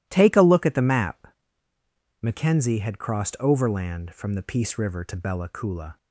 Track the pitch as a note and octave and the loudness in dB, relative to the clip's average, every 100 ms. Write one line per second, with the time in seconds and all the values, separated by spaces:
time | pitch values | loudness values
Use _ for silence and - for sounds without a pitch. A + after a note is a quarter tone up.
0 | _ F#3 G#3 G3+ F3+ F3 D#3+ C3+ B2+ C3 | _ 4 6 8 8 6 4 2 2 2
1 | F2 - - _ _ _ _ _ _ _ | 0 -6 -20 _ _ _ _ _ _ _
2 | _ _ A#2 - D#3+ D#3+ A#2+ A2+ G#2 G2 | _ _ -6 -2 0 0 0 -2 -4 -8
3 | - G#2+ G2+ - C3+ C#3+ B2 G2 F2+ E2+ | -6 -4 -4 -2 0 2 2 -2 -4 -8
4 | E2+ - G#2 G2+ - B2 A2 - G#2 F2 | -10 -8 -6 -6 -4 -4 -4 -4 -6 -6
5 | E2+ F#2 F#2+ F2+ E2+ - G#2+ F2 D#2 - | -8 -8 -6 -6 -8 -8 -8 -8 -10 -16
6 | _ | _